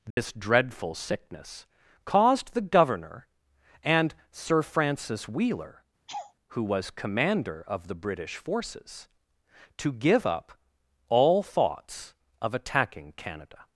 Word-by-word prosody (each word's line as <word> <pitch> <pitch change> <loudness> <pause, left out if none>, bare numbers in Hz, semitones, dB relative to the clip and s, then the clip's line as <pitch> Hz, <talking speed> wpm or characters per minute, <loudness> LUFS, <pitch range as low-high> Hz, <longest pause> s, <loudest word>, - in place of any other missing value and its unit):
This 115 +2 -5
dreadful 115 -4 +1
sickness - - -8 0.4
caused 240 +7 +4
the 240 - 0
governor, 125 - +2 0.6
and 160 0 +3 0.2
Sir 160 -1 +1
Francis 145 -8 -2
Wheeler, 210 - -3 0.7
who 120 - -4
was 100 -2 -2
commander 120 - -1
of 95 -4 -6
the 100 - -7
British 95 +2 -7
forces, - - -7 0.7
to 150 -2 -2
give 155 - +3
up 85 - -3 0.6
all 160 +12 +6
thoughts - - -3 0.3
of - - -3
attacking 75 -1 -2
Canada. - - -13
125 Hz, 110 wpm, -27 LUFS, 100-165 Hz, 0.7 s, all